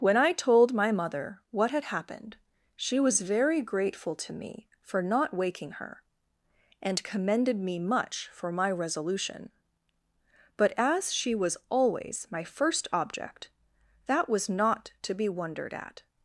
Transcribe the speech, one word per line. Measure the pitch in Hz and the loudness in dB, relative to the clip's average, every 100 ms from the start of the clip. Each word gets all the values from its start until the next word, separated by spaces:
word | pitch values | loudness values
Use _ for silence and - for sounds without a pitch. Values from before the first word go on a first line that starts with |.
"When | 196 220 | 4 6
I | 302 | 4
told | 349 - 233 240 | 2 6 8 8
my | 233 214 | 6 2
mother | 202 170 143 - 196 _ | 2 0 -4 -6 -10 _
what | 214 240 | 0 2
had | 294 | 0
happened, | 285 180 165 - 220 - _ _ _ | -2 -6 -6 -14 -14 -18 _ _ _
she | - - 254 | -10 -2 4
was | 269 - | 4 2
very | 185 214 285 320 | 0 2 4 2
grateful | 220 196 196 - - 156 | 0 0 0 -2 -8 -6
to | - | -8
me | 160 - - _ _ | -10 -10 -12 _ _
for | - 190 | -4 -2
not | 180 233 302 | 2 0 0
waking | 180 185 175 156 - | 0 -2 -4 -12 -10
her, | - - _ _ _ _ _ _ _ _ | -12 -14 _ _ _ _ _ _ _ _
and | 190 190 | -4 -4
commended | - 214 190 220 254 214 | -4 -2 2 2 2 0
me | 185 175 | -2 -2
much | 175 233 - - - | 0 0 -2 -8 -12
for | - 175 | -8 -6
my | 175 190 | 0 0
resolution; | 180 165 160 156 196 - - - _ _ _ _ _ _ _ _ _ _ | 0 -4 -4 -2 -4 -4 -10 -18 _ _ _ _ _ _ _ _ _ _
but | - 208 - | 2 2 4
as | 262 349 - | 2 2 -2
she | - 254 | -2 -2
was | 220 180 - _ | 0 0 -2 _
always | 262 254 170 - - - | 2 2 0 -6 -10 -8
my | 165 | -8
first | 165 - 302 - - | -10 0 0 0 -2
object, | 180 151 - - - - _ _ _ _ _ - | -2 -2 -6 -10 -12 -20 _ _ _ _ _ 0
that | 285 349 | 0 2
was | 208 - | 0 0
not | 190 220 214 - _ | 2 2 2 -6 _
to | - | -8
be | 190 214 | -2 -2
wondered | 175 165 147 139 | -2 -6 -6 -8
at. | - - - _ _ | -10 -12 -18 _ _